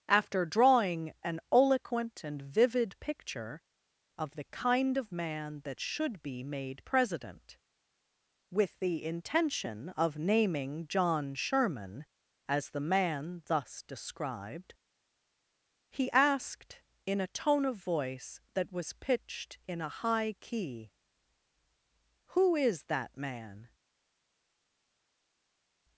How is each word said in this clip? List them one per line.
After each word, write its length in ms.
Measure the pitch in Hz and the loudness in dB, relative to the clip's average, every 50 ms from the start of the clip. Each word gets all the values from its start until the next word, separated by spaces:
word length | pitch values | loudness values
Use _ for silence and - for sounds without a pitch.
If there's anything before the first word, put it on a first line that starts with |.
| _ | _
After 380 | - 202 208 208 _ - 190 175 | 4 4 4 4 _ -2 -2 0
drawing 680 | 156 - 214 247 269 262 240 214 180 175 165 160 156 - _ - | 2 4 6 8 8 8 6 4 2 -2 -4 -6 -8 -10 _ -6
an 160 | 170 165 - _ _ | -4 -4 -4 _ _
eloquent 680 | - 240 277 269 269 262 _ - 240 233 233 226 _ - - | 6 6 8 8 4 2 _ -4 -4 -4 -4 -4 _ -10 -8
and 180 | 151 147 143 | -6 -6 -6
vivid 540 | 139 139 139 208 240 240 220 254 233 190 - _ | -8 -2 4 4 4 6 6 0 0 0 -4 _
picture 600 | - - 302 - - - - 123 110 110 131 160 _ _ _ _ _ _ _ _ _ _ _ | -6 -6 -6 -6 -8 -8 -8 -6 -8 -8 -10 -12 _ _ _ _ _ _ _ _ _ _ _
of 180 | - 156 147 - | -6 -6 -6 -6
the 80 | 151 - | -10 -12
kind 520 | _ - - - 247 247 254 262 262 262 | _ -10 -2 2 2 2 4 2 2 0
of 140 | 269 247 _ | 0 -2 _
man 500 | 175 175 170 165 156 156 151 151 151 147 | -4 -4 -4 -4 -4 -4 -6 -6 -8 -8
that 180 | - 143 131 - | -8 -8 -8 -6
should 420 | - - - - 311 302 214 170 | -6 -6 -4 -2 -2 -2 -4 -6
be 220 | - 147 127 123 127 | -8 -8 -6 -6 -6
made 380 | 143 147 139 135 131 135 - _ | -4 -4 -4 -4 -6 -8 -10 _
President, 720 | - - 262 254 202 185 139 - 101 90 - _ - - _ _ _ _ _ _ _ _ _ _ _ _ _ _ _ _ _ _ _ | 0 2 2 2 2 -2 -6 -6 -10 -14 -16 _ -20 -20 _ _ _ _ _ _ _ _ _ _ _ _ _ _ _ _ _ _ _
with 280 | 175 196 208 - _ _ | 2 2 2 2 _ _
the 240 | 190 180 170 156 - | -2 -2 -2 -2 -2
intention 880 | 160 165 170 - - - 330 339 294 - - - 123 107 104 123 | -4 -4 -4 -6 0 2 2 2 2 -2 -4 -6 -6 -6 -8 -10
of 300 | 175 - - 165 165 143 | -8 0 0 0 0 0
naming 720 | 147 156 190 214 226 220 196 165 147 135 135 143 160 165 | -2 0 2 4 4 4 2 0 -2 -2 -4 -6 -6 -8
John 480 | - - 196 180 175 165 151 143 139 139 | -2 0 2 4 4 2 2 0 -4 -6
Sherman 720 | 131 - - 269 269 254 202 147 113 98 92 95 127 151 _ _ _ _ _ _ _ _ | -6 -4 0 2 2 2 2 -2 -6 -8 -8 -10 -12 -12 _ _ _ _ _ _ _ _
as 240 | - 139 147 - - | -2 -2 -2 -2 -4
the 100 | - 147 | -6 -4
man 600 | 143 160 185 196 185 170 156 139 143 170 180 170 _ | 0 2 2 2 2 2 -2 -4 -6 -8 -10 -12 _
thus 380 | - 165 147 127 - - - - | 0 0 0 0 -4 -18 -18 -14
described, 920 | - 139 - - - - - 160 135 123 101 98 104 120 175 185 - - _ _ _ _ _ _ _ _ _ _ _ _ _ _ _ _ _ _ _ _ _ _ _ | -14 -14 -12 -12 -14 -8 -6 -6 -6 -4 -6 -8 -8 -8 -10 -12 -14 -20 _ _ _ _ _ _ _ _ _ _ _ _ _ _ _ _ _ _ _ _ _ _ _
he 200 | - - 262 - | -4 -2 -2 4
asked 680 | - 254 277 294 277 262 - - - _ - _ - - _ _ _ _ _ | 4 4 6 6 2 0 -4 -10 -14 _ -16 _ -20 -20 _ _ _ _ _
in 160 | - 196 202 | -2 -2 -2
a 60 | 190 | -2
tone 380 | - _ - - 302 294 285 277 | -4 _ -2 2 4 4 4 4
of 100 | 269 240 | 0 -2
voice 680 | 190 - 185 170 156 135 131 131 127 - - - - _ _ _ | -4 -2 0 0 0 0 -2 -4 -6 -10 -16 -18 -20 _ _ _
that 180 | 190 180 - | -4 -4 -2
was 220 | 185 180 165 - - | -4 -6 -6 -6 -10
pitched 680 | _ - - 254 - _ - - - - _ - _ _ | _ 0 0 0 0 _ -10 -12 -12 -12 _ -16 _ _
in 140 | - 175 170 | -6 -4 -4
a 80 | 165 151 | -4 -6
high 460 | - - - 226 226 226 220 220 196 _ | -6 -4 0 0 0 2 0 -2 -4 _
key: 500 | - - 240 226 190 143 123 113 110 101 _ _ _ _ _ _ _ _ _ _ _ _ _ _ _ _ _ _ _ _ _ _ _ _ _ _ _ _ - | -10 -6 -4 -4 -4 -4 -6 -10 -12 -16 _ _ _ _ _ _ _ _ _ _ _ _ _ _ _ _ _ _ _ _ _ _ _ _ _ _ _ _ 2
"Who 220 | 359 381 370 339 | 4 6 6 6
is 300 | 302 277 240 185 151 - | 4 4 2 2 0 -2
that 320 | - 156 135 117 - _ | -2 -2 -2 -2 -6 _
man?" 520 | 131 139 135 127 117 113 107 101 104 113 - _ _ _ _ _ _ _ _ _ _ _ _ _ _ _ _ _ _ _ _ _ _ _ _ _ _ _ _ _ _ _ _ _ _ _ _ _ _ _ _ _ _ _ _ _ | -8 -6 -6 -6 -8 -10 -12 -14 -16 -16 -20 _ _ _ _ _ _ _ _ _ _ _ _ _ _ _ _ _ _ _ _ _ _ _ _ _ _ _ _ _ _ _ _ _ _ _ _ _ _ _ _ _ _ _ _ _